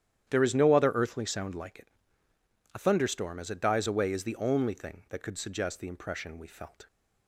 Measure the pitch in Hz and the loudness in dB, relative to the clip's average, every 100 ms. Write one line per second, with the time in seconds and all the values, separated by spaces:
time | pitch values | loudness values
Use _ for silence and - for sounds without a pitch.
0 | _ _ _ 131 131 127 151 147 135 117 | _ _ _ 2 4 6 6 8 6 2
1 | 117 - 110 104 95 87 92 - _ _ | -2 -2 -6 -4 -6 -8 -12 -16 _ _
2 | _ _ _ _ _ _ _ - 185 202 | _ _ _ _ _ _ _ -2 2 2
3 | 131 - 87 90 90 92 107 110 110 104 | 2 -2 -6 -8 -8 0 2 2 2 0
4 | 98 95 101 110 117 139 123 95 80 82 | 0 0 -4 -4 0 2 0 -4 -10 -14
5 | _ - - 98 107 101 92 - 92 87 | _ -10 -10 -8 -8 -4 -4 -6 -10 -10
6 | - 87 85 82 82 - 85 _ - _ | -8 -8 -10 -14 -16 -18 -18 _ -20 _
7 | _ _ | _ _